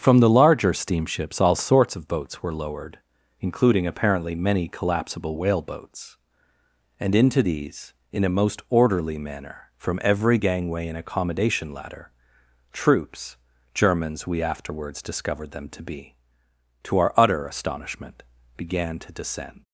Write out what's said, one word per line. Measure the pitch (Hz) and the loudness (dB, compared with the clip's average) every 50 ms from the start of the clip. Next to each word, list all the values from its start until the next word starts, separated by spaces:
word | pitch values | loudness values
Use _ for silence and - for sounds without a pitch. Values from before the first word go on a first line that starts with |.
"From | - 135 127 | 6 8 8
the | 127 120 113 | 8 8 8
larger | 113 123 143 160 160 117 - 92 82 | 8 8 8 6 6 4 2 0 0
steamships | - - - 92 82 80 - - - 78 - - - | -2 -4 -2 -2 -2 -2 -4 -6 -6 -6 -8 0 2
all | 95 90 87 | 2 4 4
sorts | - - - 131 135 123 - - | 2 2 4 4 4 4 2 -2
of | 87 80 | -14 -8
boats | _ 85 78 71 - - - | _ -6 -6 -6 -10 -12 -10
were | - 87 80 | -8 -8 -6
lowered, | 78 76 76 76 73 73 76 - _ _ _ _ _ _ _ _ _ | -6 -8 -8 -8 -10 -12 -14 -16 _ _ _ _ _ _ _ _ _
including | - 92 - - 127 123 113 98 87 | -6 -6 0 4 4 4 6 4 2
apparently | 87 82 - - 107 98 90 82 85 85 | -2 -2 0 0 2 2 0 -2 -6 -6
many | 85 90 101 101 95 85 | -2 0 0 2 0 -2
collapsible | 80 - - - 87 85 82 - - - 85 82 80 78 | -4 -6 -4 -2 -2 -2 -2 -4 -6 -10 -8 -8 -8 -6
whaleboats, | 78 90 98 98 85 73 - 76 73 - _ _ - - - - _ _ _ _ _ _ _ _ _ _ _ _ _ _ _ _ _ | -2 0 0 0 0 -2 -6 -10 -12 -12 _ _ -20 -20 -20 -20 _ _ _ _ _ _ _ _ _ _ _ _ _ _ _ _ _
and | 101 98 98 | -2 2 4
into | 107 123 131 - 143 | 6 4 6 4 2
these, | 110 92 80 73 71 76 - - - - _ _ _ _ | 2 2 -2 -2 -6 -10 -12 -16 -20 -20 _ _ _ _
in | - - 98 | -2 -2 0
a | 92 | 0
most | 90 98 104 104 - - - _ | 2 2 2 0 0 -6 -6 _
orderly | 123 117 123 117 101 87 80 80 78 | 4 4 6 6 4 0 -2 -2 -6
manner, | 76 73 73 71 69 69 71 - - - _ _ | -6 -8 -10 -10 -12 -14 -16 -18 -20 -20 _ _
from | _ - 92 90 92 - | _ -4 -4 -4 0 2
every | 104 101 101 110 117 120 | 2 2 4 4 2 2
gangway | 113 101 95 92 90 87 85 82 82 82 82 | 4 2 0 0 0 -2 -4 -4 -4 -6 -6
and | 80 | -8
accommodation | 82 - - - 98 90 87 82 90 104 113 - - 82 76 | -10 -10 -6 -4 -2 -2 -2 -2 0 0 0 -2 -4 -6 -10
ladder, | 71 69 71 - - 71 - _ _ _ _ _ _ _ _ _ _ _ _ _ | -12 -12 -12 -14 -14 -16 -18 _ _ _ _ _ _ _ _ _ _ _ _ _
troops | _ - - 151 139 92 73 - - - - - - _ _ _ _ _ _ _ | _ 0 4 4 4 4 2 -6 -14 -16 -16 -18 -18 _ _ _ _ _ _ _
Germans | _ - 104 98 90 85 82 78 78 76 - | _ 2 4 4 4 2 -2 -4 -6 -8 -6
we | 90 87 82 | -4 -4 -2
afterwards | 80 82 78 - _ - 78 78 76 73 71 - | -2 -4 -6 -6 _ -10 -10 -8 -10 -10 -12 -12
discovered | - - - - - 85 82 78 78 73 | -12 -10 -10 -8 -6 -6 -6 -6 -8 -12
them | 80 80 73 71 | -12 -12 -12 -14
to | - - | -14 -14
be, | 82 - 80 69 67 - _ _ _ _ _ _ _ _ _ _ _ _ _ _ | -12 -10 -10 -10 -12 -18 _ _ _ _ _ _ _ _ _ _ _ _ _ _
to | _ - - 92 | _ -2 0 2
our | 85 - - | 2 4 4
utter | - 117 110 90 76 71 | 4 4 4 4 -2 -4
astonishment | 69 - - - 80 69 65 65 - - - 69 69 - - - _ _ _ _ _ _ | -8 -10 -6 -6 -6 -6 -6 -10 -14 -14 -14 -14 -18 -18 -20 -20 _ _ _ _ _ _
began | - 85 82 90 87 85 82 80 82 | -12 -8 -4 -2 -4 -2 -4 -6 -10
to | - - | -12 -14
descend. | 85 - 78 - - - 69 67 - - _ _ | -14 -12 -10 -10 -10 -10 -12 -12 -16 -20 _ _